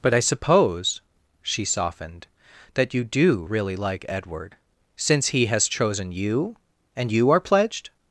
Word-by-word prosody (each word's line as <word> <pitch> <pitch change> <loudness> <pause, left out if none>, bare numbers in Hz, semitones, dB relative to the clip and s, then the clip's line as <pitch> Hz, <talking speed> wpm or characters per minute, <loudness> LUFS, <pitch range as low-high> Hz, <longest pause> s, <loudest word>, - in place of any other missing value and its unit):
But 130 -2 +3
I 120 - +5
suppose' 135 - +2 0.4
she - - -3
softened 85 -1 -4 0.5
'that 130 0 0
you 125 -1 -1
do 125 - +2
really 100 -2 -3
like 95 -1 -6
Edward, 90 -5 -9 0.4
since 145 -4 +2
he 125 -3 +2
has 110 -2 +3
chosen 100 -5 -2
you 120 - -3 0.4
and 125 -2 -4
you 115 +5 +3
are 165 - +6
pledged?' 200 +4 +1
110 Hz, 150 wpm, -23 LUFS, 95-135 Hz, 0.5 s, are